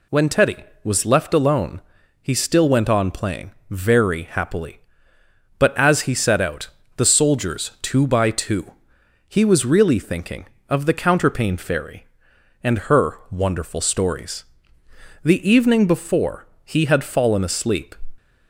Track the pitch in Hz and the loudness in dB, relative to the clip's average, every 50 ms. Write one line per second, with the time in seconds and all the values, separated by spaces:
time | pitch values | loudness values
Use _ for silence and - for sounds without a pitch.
0 | _ _ 143 147 151 147 - - 208 131 - - - - _ _ _ 107 101 - | _ _ 0 0 0 2 2 2 0 0 0 -10 -16 -20 _ _ _ -2 -2 -2
1 | - 107 131 156 - - - 156 131 139 151 131 87 65 - - _ _ _ _ | 2 2 2 2 2 2 0 2 2 2 0 0 -2 -4 -8 -14 _ _ _ _
2 | _ _ _ _ _ - 131 - - - - 165 165 143 131 120 110 120 110 101 | _ _ _ _ _ -4 -4 -4 -2 2 4 4 4 6 4 2 2 2 0 0
3 | 98 92 - - - 98 82 55 50 98 - _ _ - 101 92 90 110 117 120 | 0 -2 -4 -4 -6 -6 -6 -6 -10 -16 -20 _ _ -12 -10 -4 0 4 4 4
4 | 110 95 85 82 80 - - 95 85 - - 87 82 71 - - _ _ _ _ | 4 2 -2 -4 -6 -8 -6 -6 -6 -6 -6 -8 -8 -10 -14 -20 _ _ _ _
5 | _ _ _ _ _ _ _ _ _ _ _ _ 139 139 - - 139 147 151 - | _ _ _ _ _ _ _ _ _ _ _ _ 0 0 2 2 2 2 2 2
6 | - 139 127 - - 120 107 98 95 80 76 73 - - _ _ _ _ _ - | -2 -4 -4 -2 0 0 0 0 0 -4 -6 -12 -18 -20 _ _ _ _ _ -2
7 | 123 - - - 151 147 147 127 - 87 76 - - - - _ - - - 131 | 0 2 2 2 2 2 2 0 -2 -8 -6 -8 -10 -12 -12 _ -10 -2 0 0
8 | 143 131 123 117 113 113 110 - - - 110 92 78 - - _ _ _ _ _ | 2 2 2 2 2 0 -2 -4 -4 -4 -4 -4 -4 -10 -20 _ _ _ _ _
9 | _ _ _ _ _ _ - 196 220 214 190 143 123 120 151 196 220 180 127 98 | _ _ _ _ _ _ 0 0 4 4 4 2 4 2 4 4 4 4 2 0
10 | - - 87 85 82 - 71 53 - - _ _ _ _ 139 143 143 156 156 - | -2 -6 -8 -8 -8 -10 -14 -14 -14 -20 _ _ _ _ -4 -2 0 -2 -2 0
11 | - 180 180 175 - 143 - - 120 98 90 - - - 87 76 - - - - | 0 0 0 2 0 0 0 0 -2 -2 -2 -4 -4 -6 -6 -6 -6 -10 -18 -20
12 | _ _ _ _ _ _ _ _ _ _ _ _ - 123 120 104 - - 147 135 | _ _ _ _ _ _ _ _ _ _ _ _ -2 -2 -2 -2 0 2 2 2
13 | 92 76 - - - - 95 90 95 95 90 78 - - - 82 - - - - | 2 0 -4 -10 -16 -12 -4 -2 -2 -2 -2 -4 -6 -8 -8 -6 -4 -4 -2 0
14 | 95 90 76 67 58 - - - - _ _ _ _ _ _ _ _ - - - | -2 -2 -2 -6 -10 -14 -14 -14 -14 _ _ _ _ _ _ _ _ -20 -20 -20
15 | - - - - - 147 190 - - 190 226 254 233 240 233 226 214 175 170 - | -20 -20 -20 -4 2 2 2 2 4 4 4 4 4 4 2 2 4 2 2 -2
16 | - - 190 156 98 67 50 - - _ _ _ _ - - 156 160 135 156 139 | -2 -2 -2 0 0 -2 -6 -10 -18 _ _ _ _ -4 -2 -2 0 2 0 0
17 | - - - 143 123 117 107 101 95 87 - - - - 107 80 - _ - - | 0 -2 -2 0 2 2 2 0 0 -2 -4 -4 -2 -2 -2 -2 -4 _ -12 -8
18 | - - - - _ _ _ _ _ | -8 -8 -8 -10 _ _ _ _ _